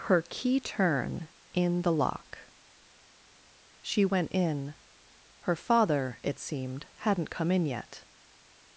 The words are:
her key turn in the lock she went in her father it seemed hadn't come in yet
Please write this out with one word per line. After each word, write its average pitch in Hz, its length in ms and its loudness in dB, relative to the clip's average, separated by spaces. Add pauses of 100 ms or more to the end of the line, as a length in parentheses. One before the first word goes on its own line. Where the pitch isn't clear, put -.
her 175 220 4
key 254 320 0
turn 147 680 -2 (240)
in 175 300 2
the 170 80 2
lock - 480 -2 (1400)
she - 220 0
went 185 280 0
in 151 420 0 (680)
her 170 160 0
father 156 680 2
it 143 160 -2
seemed 131 460 -6 (100)
hadn't 180 360 0
come 165 200 -2
in 180 160 2
yet - 380 -8 (720)